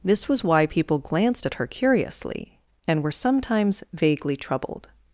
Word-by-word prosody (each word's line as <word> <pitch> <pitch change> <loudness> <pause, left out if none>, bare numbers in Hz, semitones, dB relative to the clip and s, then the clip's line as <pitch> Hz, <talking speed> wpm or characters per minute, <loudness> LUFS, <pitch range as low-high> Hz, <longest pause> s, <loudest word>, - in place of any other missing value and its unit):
This 200 +1 +3
was 275 -5 +1
why 160 -4 +5
people 155 0 0
glanced 205 - 0
at - - -3
her - - -4
curiously 260 0 -2 0.3
and 160 -2 +1
were 150 - -2
sometimes 220 - +1
vaguely 150 -4 0
troubled. 130 -1 -7
170 Hz, 150 wpm, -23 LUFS, 155-230 Hz, 0.3 s, why